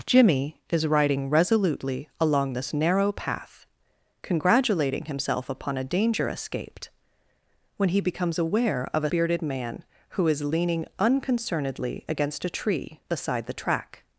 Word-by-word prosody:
Jimmy 160 - +5
is 160 -2 +1
riding 145 -3 +2
resolutely 155 - +2
along 140 -4 +2
this 125 +4 -4
narrow 180 +7 +3
path, - - -7 0.6
congratulating 180 - +2
himself 140 -3 -3
upon 135 +1 -4
a 130 - -2
danger 210 +11 +1
escaped, - - -7 0.9
when 195 -2 +2
he 200 +3 +2
becomes 180 -3 -1
aware 165 - +1
of 155 - +1
a 150 - 0
bearded 170 0 +1
man 130 -6 -4 0.3
who 185 - 0
is 150 -1 +1
leaning 165 +2 0
unconcernedly 230 - 0
against 150 0 -2
a 180 - -1
tree 165 -5 -3
beside 125 -8 -2
the 125 - -6
track. - - -3
155 Hz, 135 wpm, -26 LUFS, 140-180 Hz, 0.9 s, Jimmy